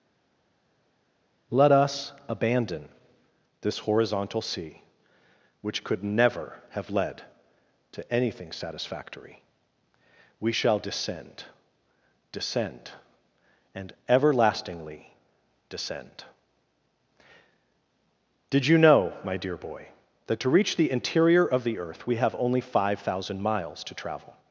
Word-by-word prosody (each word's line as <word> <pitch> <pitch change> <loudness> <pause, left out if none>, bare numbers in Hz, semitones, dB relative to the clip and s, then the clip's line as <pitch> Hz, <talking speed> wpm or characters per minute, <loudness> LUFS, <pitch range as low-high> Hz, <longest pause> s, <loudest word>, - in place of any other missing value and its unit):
Let 140 +3 +7
us 140 0 +3 0.2
abandon 115 -11 -2 0.7
this 105 - -2
horizontal 105 -1 0
sea, 85 -8 -7 0.8
which - - -4
could 100 - -4
never 115 +3 +1
have - - -8
led - - -2 0.7
to - - -10
anything 110 -9 -2
satisfactory. - - -10 1.0
We 115 +1 0
shall 110 -2 +3
descend, 105 - -6 0.9
descend, - - -5 0.8
and 95 -1 -12 0.2
everlastingly 110 - +2 0.6
descend. - - -9 2.3
Did 140 -1 +3
you 165 +1 +8
know, 160 -2 +7
my 95 -1 -3
dear 95 -2 -6
boy, - - -12 0.4
that 115 - -2
to 130 - +1
reach 190 +10 +4
the 165 - +2
interior 165 +7 +4
of 125 -1 0
the 115 -1 -3
earth 85 -2 -10
we 120 -1 0
have 120 - +1
only 125 0 +1
five 100 -5 0
thousand 95 0 -5
miles 105 -5 -3
to - - -10
travel!" - - -10
115 Hz, 105 wpm, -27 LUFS, 95-130 Hz, 2.3 s, you